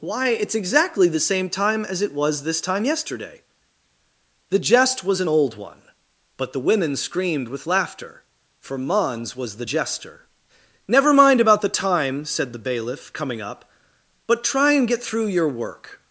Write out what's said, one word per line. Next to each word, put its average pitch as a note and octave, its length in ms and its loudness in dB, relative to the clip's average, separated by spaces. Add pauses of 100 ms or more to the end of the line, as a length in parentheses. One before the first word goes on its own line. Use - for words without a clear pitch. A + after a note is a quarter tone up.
"Why, A#3+ 280 -2
it's G#3+ 260 0
exactly A3 540 4
the D#3 100 0
same F#3+ 280 0
time G#3+ 380 -2
as F#3+ 160 -6
it G3+ 100 -2
was D3 300 0
this D#3+ 180 -4
time G3 260 -2
yesterday." A2+ 580 -6 (1040)
The F#3+ 80 0
jest A#3 460 4
was F3+ 180 0
an F3+ 80 0
old D3 300 2
one, E2+ 240 -14 (560)
but C3 160 -6
the C3 80 -2
women E3 340 0
screamed D#3 540 -4
with C3 180 -10
laughter; F3 560 -4 (380)
for C3+ 180 -8
Mons C3 560 -2
was A#2 220 -8
the A#2+ 80 -6
jester. A#2 640 -6 (600)
"Never C4+ 280 4
mind C4+ 260 8
about G#3+ 220 6
the G3+ 80 0
time," D3+ 560 -2
said C3 260 -4
the A#2 60 -12
bailiff, A#2+ 560 -6
coming B2+ 260 -6
up. - 300 -12 (560)
"But A#3 180 0
try C#4+ 280 4
and C#4 140 4
get A#3 160 0
through A3 260 -2
your E3+ 200 2
work." A#2 500 -8 (120)